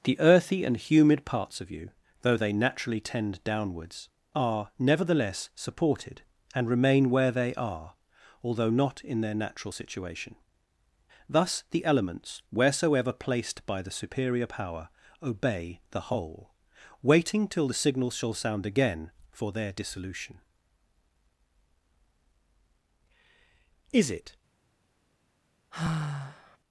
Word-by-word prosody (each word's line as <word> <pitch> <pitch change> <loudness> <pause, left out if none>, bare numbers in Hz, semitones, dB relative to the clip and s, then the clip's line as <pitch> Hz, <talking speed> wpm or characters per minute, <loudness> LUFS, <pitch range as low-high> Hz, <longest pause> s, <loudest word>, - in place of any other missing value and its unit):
The 130 - +1
earthy 180 +3 +7
and 120 - 0
humid 150 +1 +6
parts - - -4
of - - -12
you, - - -12 0.3
though 120 -1 +4
they 105 -2 0
naturally 115 0 0
tend 105 -3 -5
downwards, 95 -7 -5 0.3
are 110 -4 -1
nevertheless 145 - +2
supported - - -3 0.3
and 125 -2 0
remain 135 +2 +5
where 130 0 +4
they 125 0 -1
are, 90 -10 -7 0.5
although 120 -2 0
not 135 +2 +1
in 115 -5 -3
their 105 -1 -3
natural 105 -2 -6
situation. 90 -4 -9 0.9
Thus 165 +3 +2
the 165 - -1
elements, 130 - 0
wheresoever 135 +1 +3
placed 120 -4 -4
by 95 -1 -4
the 95 - -12
superior 125 -2 -2
power, 85 -7 -9 0.3
obey 95 -8 -3
the - - -5
whole; 80 - -6 0.5
waiting 170 - +5
till 165 -8 -1
the - - -3
signal 130 -4 +1
shall 115 -2 -3
sound 105 -3 -3
again 95 -8 0 0.2
for 105 -2 -6
their 110 -3 -4
dissolution. 95 -1 -9 3.5
Is - - +5
it - - -10
120 Hz, 110 wpm, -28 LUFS, 105-135 Hz, 3.5 s, earthy